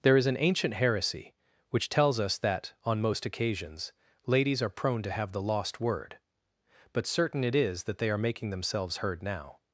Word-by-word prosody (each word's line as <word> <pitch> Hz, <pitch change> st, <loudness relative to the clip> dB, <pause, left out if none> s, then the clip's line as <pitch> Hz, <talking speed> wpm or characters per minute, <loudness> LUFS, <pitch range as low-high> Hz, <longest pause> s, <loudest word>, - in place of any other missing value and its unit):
There 135 Hz, 0 st, +9 dB
is 130 Hz, -, +5 dB
an 135 Hz, -1 st, +2 dB
ancient 175 Hz, +4 st, +3 dB
heresy 120 Hz, -6 st, +1 dB, 0.4 s
which -, -, 0 dB
tells 145 Hz, -5 st, +4 dB
us 100 Hz, -3 st, +1 dB
that, -, -, -1 dB
on 115 Hz, -2 st, 0 dB
most 110 Hz, -2 st, 0 dB
occasions, 95 Hz, -9 st, -4 dB, 0.3 s
ladies 135 Hz, +1 st, +3 dB
are 115 Hz, -, +1 dB
prone 115 Hz, +2 st, -1 dB
to 100 Hz, -, -5 dB
have 105 Hz, -1 st, -3 dB
the 100 Hz, 0 st, -4 dB
lost 105 Hz, -2 st, -2 dB
word; 115 Hz, -3 st, -3 dB, 0.7 s
but -, -, -1 dB
certain 160 Hz, -5 st, +1 dB
it 120 Hz, 0 st, +1 dB
is 90 Hz, -11 st, +2 dB
that 105 Hz, -1 st, -6 dB
they 115 Hz, -, +1 dB
are 105 Hz, -, +1 dB
making 115 Hz, 0 st, -2 dB
themselves 90 Hz, -2 st, -2 dB
heard 95 Hz, -4 st, -4 dB
now. 95 Hz, -8 st, -7 dB
110 Hz, 190 wpm, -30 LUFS, 100-130 Hz, 0.7 s, There